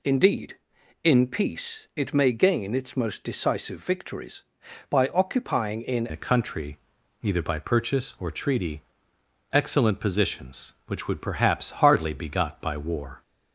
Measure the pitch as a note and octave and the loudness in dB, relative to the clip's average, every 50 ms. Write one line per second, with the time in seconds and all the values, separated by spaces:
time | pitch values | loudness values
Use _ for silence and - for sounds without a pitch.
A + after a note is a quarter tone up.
0 | _ C#3+ C3+ C3 F3 G3+ F3 A#2+ G#2+ - - _ _ _ _ _ _ _ _ _ | _ 2 4 6 6 4 4 2 -6 -12 -16 _ _ _ _ _ _ _ _ _
1 | - E3 C#3 B2 B2+ B2+ - - G#3 B2 E2+ - - - - - - _ _ D3+ | 4 6 6 6 4 4 0 -2 -2 -2 -2 -8 -10 -12 -12 -14 -16 _ _ -6
2 | D3 - - C#3+ C#3+ C3 A#2 A2 F#3 F#3+ F3+ B2 G2 G2 A#2 C3 C3 - - C#3 | -4 0 2 2 2 2 4 4 4 4 4 2 -2 -2 -2 -4 -4 -4 -2 -2
3 | A#2+ A2 - - _ - A2+ - - C#3+ A#2+ G#2 - - G2 E2 - - F#3 F3+ | -2 -2 -4 -6 _ -8 -8 -2 -2 -2 -2 -2 -6 -8 -10 -8 -4 -4 -4 -4
4 | - - - D2 A#1+ - - - _ _ _ _ _ - - - - _ - C3+ | -4 -10 -10 -10 -10 -12 -14 -18 _ _ _ _ _ -20 -20 -20 -8 _ 2 2
5 | B2+ C3 - F3 F#3+ F#3+ - B3+ - - D#3 B2+ A2 G#2 G#2+ A2+ A2+ B2 B2+ A#2 | 2 2 2 0 0 2 -2 -4 -2 0 -2 0 0 0 -4 -4 -4 -2 -2 -2
6 | A2+ A2+ D#2+ - - - B2+ B2 A2+ - - E2+ D2 D2 D2 _ _ _ _ _ | -2 -4 -6 -8 0 2 2 2 2 0 -6 -6 -8 -8 -10 _ _ _ _ _
7 | _ _ _ _ - G#2 F2+ F2 D#2+ - D#2+ D#2 - - A#2+ A#2 - - C#3+ C3 | _ _ _ _ -2 0 0 0 0 0 -4 -4 -2 0 0 2 2 2 -2 -2
8 | - - - _ F#2 F2 - - - C#3+ C3+ A#2 F#2 E2 D2+ D2+ _ _ _ _ | -2 -4 -8 _ -6 -6 -6 -4 -2 0 0 0 -2 -4 -6 -8 _ _ _ _
9 | _ _ _ _ _ _ _ _ _ _ - C#3+ C#3+ - - C#3+ A#2+ A2 G2+ - | _ _ _ _ _ _ _ _ _ _ 0 0 0 2 2 4 4 4 2 2
10 | - G#2 F2 G2+ G2 - - - C2+ C2 C2+ - - - _ _ _ - G2+ F2+ | -2 0 2 2 2 2 0 -8 -12 -12 -10 -10 -10 -10 _ _ _ -8 -8 -6
11 | - - F#2+ - - G2+ F2 D#2 A#2 G#2 F2+ - - - - - - D3 D3 - | -4 -4 -4 -4 -4 -6 -2 2 2 2 2 0 -4 -10 0 4 4 4 4 4
12 | D#2+ D#2+ D2+ C#2 E2 D#2 - F#2 E2+ D2+ - _ - D#2+ D2 D2+ D2+ E2 E2+ D2 | 0 -4 -6 -6 -8 -4 -2 -2 -2 -2 -4 _ -6 -6 -6 -4 -4 -4 -4 -6
13 | C#2 C2+ C#2 - _ _ _ _ _ _ | -6 -10 -14 -18 _ _ _ _ _ _